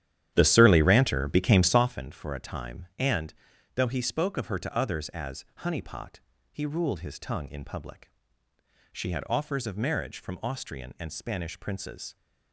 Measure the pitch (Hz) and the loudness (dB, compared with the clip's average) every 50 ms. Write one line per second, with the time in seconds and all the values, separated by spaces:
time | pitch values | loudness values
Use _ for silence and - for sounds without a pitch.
0 | _ _ _ _ _ _ _ - 82 - - 117 117 110 92 80 76 87 98 120 | _ _ _ _ _ _ _ 4 4 6 8 10 10 10 10 8 8 6 6 6
1 | 135 - - 67 69 71 78 90 - - 110 92 87 - - 120 123 123 - - | 4 2 0 -2 -2 2 2 2 6 6 6 6 6 6 4 2 2 2 -4 -10
2 | 67 - - - - 78 71 67 - - - 71 60 60 58 80 85 _ _ - | -10 -10 -12 -10 -8 -8 -8 -8 -8 -8 -8 -8 -8 -8 -12 -14 -16 _ _ -4
3 | 131 139 117 82 80 78 _ _ _ _ _ _ _ _ _ - 127 120 127 127 | -2 -2 -2 -2 -6 -8 _ _ _ _ _ _ _ _ _ -2 -2 0 0 -4
4 | 120 - - 160 170 202 190 147 113 - 104 90 - - - 113 131 113 87 78 | -4 -4 -4 -2 -4 -2 -4 -6 -4 -4 -4 -4 -4 -4 -2 -2 -2 -2 -2 -6
5 | 73 - - 82 73 69 67 - - _ _ - - 170 175 123 - - - 58 | -6 -6 -8 -8 -8 -6 -8 -12 -16 _ _ -8 -6 -4 -4 -4 -6 -8 -12 -12
6 | 53 - - - _ _ _ _ _ _ _ - 147 147 147 165 175 147 101 82 | -12 -12 -16 -20 _ _ _ _ _ _ _ -6 -6 -4 -2 -2 0 0 -2 -2
7 | 87 76 69 - - - 117 87 73 69 67 73 71 - - 82 73 - - _ | -6 -10 -10 -10 -8 -6 -4 -4 -6 -6 -10 -10 -10 -8 -10 -10 -10 -12 -16 _
8 | - _ _ _ _ _ _ _ _ _ _ _ _ _ _ _ _ _ _ - | -20 _ _ _ _ _ _ _ _ _ _ _ _ _ _ _ _ _ _ -8
9 | - 95 87 73 - - 117 139 147 - 139 135 120 110 92 101 113 147 160 101 | -6 -4 -4 -4 -2 -2 -2 -2 -2 -2 -6 -4 -4 -6 -4 -4 -4 -2 -2 -4
10 | 67 65 - - _ - 92 - - 123 131 127 - - 82 67 62 64 - _ | -6 -8 -12 -12 _ -10 -8 -6 -6 -6 -6 -6 -10 -10 -10 -10 -10 -12 -10 _
11 | 85 78 - - - 120 107 92 82 82 - - - - 98 92 - - 57 - | -10 -10 -10 -10 -6 -6 -4 -4 -4 -6 -10 -10 -8 -8 -6 -6 -8 -12 -12 -12
12 | - - - _ _ _ _ _ _ _ | -16 -16 -18 _ _ _ _ _ _ _